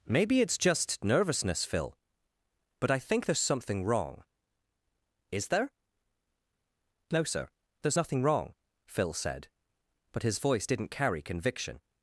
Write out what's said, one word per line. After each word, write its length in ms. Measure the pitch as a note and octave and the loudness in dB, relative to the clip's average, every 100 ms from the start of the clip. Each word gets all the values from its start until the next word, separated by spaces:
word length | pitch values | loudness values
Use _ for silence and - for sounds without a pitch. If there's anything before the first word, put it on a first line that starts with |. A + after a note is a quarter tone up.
Maybe 360 | - B2 G#3+ C4 | 2 2 4 4
it's 160 | A3 - | 4 2
just 460 | F#3 E3+ - - | 2 2 -2 -2
nervousness, 600 | G2 C#3 F#3+ - G2 E2 | 2 2 2 0 0 -2
Phil, 300 | - F2+ C2+ - _ _ _ _ _ _ _ _ | -2 -2 -4 -10 _ _ _ _ _ _ _ _
but 120 | - | 0
I 80 | C3 | 0
think 280 | - A3+ | 0 -2
there's 160 | - D#3+ | 0 0
something 440 | - C3+ - G2+ | 0 -2 -2 -2
wrong. 400 | F#2 A#2 D2 - - _ _ _ _ _ _ _ _ _ _ | 0 0 0 -8 -20 _ _ _ _ _ _ _ _ _ _
Is 180 | G2 - | -6 0
there?" 220 | F#3 C4+ _ _ _ _ _ _ _ _ _ _ _ _ _ _ | 0 0 _ _ _ _ _ _ _ _ _ _ _ _ _ _
"No, 140 | D#3+ | -2
sir. 240 | D#3+ D#3+ - _ _ _ | 0 -4 -6 _ _ _
There's 160 | D3+ E3+ | 0 0
nothing 260 | D#3+ C3+ | 0 0
wrong," 320 | C3+ C#3 D2+ - _ _ _ | 2 0 -2 -14 _ _ _
Phil 280 | - F2 | -2 -2
said, 340 | D2+ - C2+ - _ _ _ _ _ _ | -2 -6 -6 -10 _ _ _ _ _ _
but 120 | - | -2
his 140 | A#2 G2+ | -2 0
voice 300 | C#3 A#2 - | 2 0 0
didn't 240 | A#2+ G#2+ | -2 -2
carry 320 | - C#3 E2 | -2 0 0
conviction. 580 | - F2 B2 - - A#1+ _ _ | -4 -2 -2 -4 -10 -10 _ _